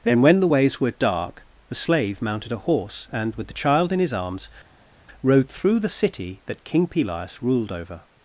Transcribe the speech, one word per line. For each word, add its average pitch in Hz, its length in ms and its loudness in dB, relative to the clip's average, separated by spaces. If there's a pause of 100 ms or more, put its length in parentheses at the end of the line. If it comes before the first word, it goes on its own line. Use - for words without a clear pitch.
Then 120 180 4
when 165 180 8
the 185 80 2
ways 135 340 2
were 123 120 0
dark 90 540 -2 (220)
the - 80 -10
slave 113 440 0
mounted 107 320 -4
a 113 60 -4
horse, 104 540 -4
and, 113 240 -4
with 110 100 -8
the - 80 -18
child 160 380 0
in 185 80 0
his 156 140 -2
arms, 92 360 -6 (720)
rode 131 280 4
through 214 300 0
the 202 100 -4
city 95 560 -4
that - 180 -10
King 170 240 0
Pelias 90 540 -4
ruled 117 320 -2
over. 85 300 -10 (200)